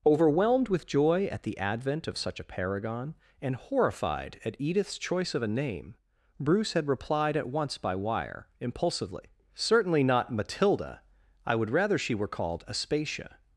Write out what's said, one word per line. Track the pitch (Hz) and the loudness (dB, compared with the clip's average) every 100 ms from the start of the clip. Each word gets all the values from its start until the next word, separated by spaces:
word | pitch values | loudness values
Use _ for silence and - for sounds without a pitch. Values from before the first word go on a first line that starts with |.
Overwhelmed | 151 151 160 156 220 262 240 | 6 6 6 6 4 4 2
with | 180 - | 0 0
joy | 143 151 175 202 | 2 4 2 0
at | - | -4
the | - - | -6 -4
advent | 101 113 131 151 107 | -2 -2 -2 -4 -4
of | - | -4
such | - - | -6 -6
a | |
paragon, | 82 - 92 98 110 117 139 - _ _ | -10 -4 -2 -2 -4 -6 -8 -12 _ _
and | 139 | -6
horrified | 127 - 269 165 - 90 71 67 - 120 | -6 -2 2 2 0 -2 -2 -6 -8 -8
at | - | -4
Edith's | 143 185 190 - | -2 -2 -2 -8
choice | - 180 180 | -4 -2 -2
of | 151 | -2
a | 113 | -2
name, | 113 143 87 62 - _ _ _ _ | -2 -4 -6 -12 -20 _ _ _ _
Bruce | 139 202 220 | 2 2 2
had | 170 147 | -2 0
replied | 135 - 151 151 147 | -2 0 0 2 0
at | 123 | -2
once | 147 143 - | -2 -4 -4
by | 98 92 | -2 -2
wire, | 104 107 64 50 - _ | -2 -2 -4 -10 -16 _
impulsively: | 123 - 175 - 95 92 - _ _ - | -8 0 -2 0 -6 -8 -14 _ _ -8
'Certainly | - 226 180 160 | 2 4 6 4
not | 131 123 - | 6 4 2
Matilda | 113 101 - 202 147 71 60 _ _ _ _ - | -4 -4 2 4 4 -2 -12 _ _ _ _ -2
I | 117 | 0
would | 107 | 2
rather | 143 208 170 | 2 2 0
she | - | 0
were | 107 101 | -4 -4
called | - 87 85 - | -4 -4 -6 -8
Aspasia.' | - - 151 151 - - - _ | -8 -4 -4 -4 -8 -12 -18 _